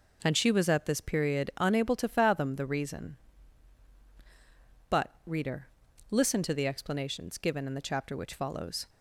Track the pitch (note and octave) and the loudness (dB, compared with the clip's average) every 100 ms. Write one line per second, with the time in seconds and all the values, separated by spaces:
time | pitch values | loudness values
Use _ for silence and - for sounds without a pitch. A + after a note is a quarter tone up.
0 | _ _ D#3+ D#3 A#3 G3+ E3+ D3+ - D3+ | _ _ 0 4 4 4 4 2 2 -4
1 | - D#3+ D3 C#3+ C#3 - F#3 A3 A3+ B3 | 0 0 2 0 -2 0 2 4 2 0
2 | A#3 - A3 F#3+ C#3 C3+ C3+ C#3+ C#3+ - | 0 4 4 4 0 -2 -2 -2 -4 -8
3 | - D3 - - - - - - - - | -12 -14 -20 -20 -20 -20 -20 -20 -20 -20
4 | - - - - - - - - - E3+ | -20 -20 -20 -20 -20 -20 -20 -20 0 0
5 | - - - D#3+ C#3 C3 C3+ _ - - | 0 -10 -6 -4 -2 -6 -12 _ -20 -20
6 | - G#3+ C4+ G#3 E3+ C#3+ C3+ C3+ - C#3+ | 0 2 4 2 0 0 0 -4 -6 -4
7 | C#3 - - - E3+ D3 C#3 C3+ - C3+ | -4 -8 -10 -4 -2 -2 -6 -6 -4 -4
8 | - C#3 - - C#3 - E2+ - - _ | -4 -8 -8 -6 -6 -6 -6 -8 -10 _